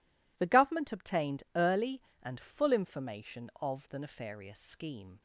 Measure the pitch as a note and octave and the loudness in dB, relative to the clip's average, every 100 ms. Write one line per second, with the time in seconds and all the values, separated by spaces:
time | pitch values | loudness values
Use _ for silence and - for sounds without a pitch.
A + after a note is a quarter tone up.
0 | _ _ _ _ F3+ B3 C#4 E4 D4 G3 | _ _ _ _ 6 8 8 0 -4 -8
1 | - F3 C#3+ C#3 - E3+ F3 F#3+ B3 C4 | -2 0 0 -4 -4 2 4 4 0 -6
2 | _ _ B2 B2+ - - D4 A#3 F3+ D3 | _ _ -10 -10 -12 0 4 4 2 -6
3 | C3 G#2 - A#2+ A#2 - D3 C3+ - C3+ | -8 -10 -12 -12 -12 -6 -6 -6 -8 -10
4 | C#3+ - A2+ G#2 G2 G2+ - - D#3+ B2 | -10 -10 -12 -10 -10 -6 -4 -4 -4 -10
5 | F#2+ F#2 | -12 -16